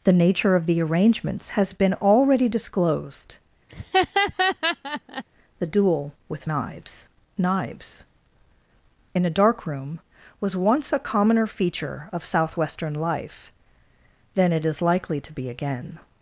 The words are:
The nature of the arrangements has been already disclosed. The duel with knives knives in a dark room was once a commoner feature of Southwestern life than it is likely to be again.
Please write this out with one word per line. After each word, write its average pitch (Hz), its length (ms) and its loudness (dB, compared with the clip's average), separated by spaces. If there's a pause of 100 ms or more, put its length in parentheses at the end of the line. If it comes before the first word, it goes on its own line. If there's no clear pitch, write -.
The 185 100 6
nature 185 420 4
of 170 100 2
the 165 160 2
arrangements 180 680 0
has - 220 0
been 190 200 2
already 247 560 4
disclosed. 165 880 -4 (2250)
The 170 80 -2
duel 156 480 0 (120)
with 151 200 -8
knives - 640 -6 (260)
knives 180 680 -4 (1080)
in 180 120 0
a 165 120 -2
dark 214 280 2
room 143 340 -8 (400)
was 190 160 -4
once 220 360 2
a 277 80 0
commoner 226 460 2
feature 156 680 -4
of 170 120 -6
Southwestern 160 680 -2
life - 580 -6 (840)
than 180 180 4
it 156 120 0
is 156 160 -2
likely 170 400 0
to 151 140 -14
be 127 160 -8
again. 139 500 -6 (220)